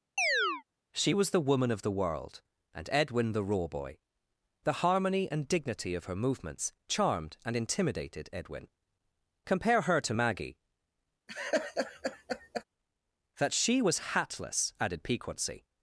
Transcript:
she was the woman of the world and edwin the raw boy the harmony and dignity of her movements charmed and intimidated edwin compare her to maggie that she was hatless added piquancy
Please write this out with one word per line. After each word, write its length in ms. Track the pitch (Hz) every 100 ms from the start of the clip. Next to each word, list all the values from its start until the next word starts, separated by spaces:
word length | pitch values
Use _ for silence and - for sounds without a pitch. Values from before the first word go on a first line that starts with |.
| _ - 640 508 427 311 _ _ _
she 220 | - -
was 160 | 196 190
the 100 | 190
woman 300 | 135 135 127
of 120 | 107
the 80 | 107
world 520 | 98 90 76 - - _ _ _
and 140 | 85 78
edwin 420 | 147 151 120 113
the 120 | 107
raw 220 | 98 101 82
boy 320 | 76 67 - _ _ _ _ _ _
the 160 | - 139
harmony 480 | 175 185 190 190 190
and 180 | 156 139
dignity 460 | 180 139 104 95
of 100 | 87
her 100 | -
movements 580 | 95 127 131 82 69 - _ _
charmed 480 | - 190 95 78 -
and 120 | - 117
intimidated 720 | 113 - 170 85 71 78 76
edwin 360 | 92 76 71 60 _ _ _ _ _ _ _
compare 380 | - 185 214 233
her 180 | 160 165
to 140 | -
maggie 460 | 110 120 98 67 - _ _ _ _ _ _ - - - - - - - - 254 - - 254 - - - _ _ _ _ _ _ -
that 160 | 143
she 280 | - - 254
was 180 | 202 -
hatless 760 | - 185 160 - - - - _
added 200 | 107 82
piquancy 640 | - 120 - 76 - 65 _ _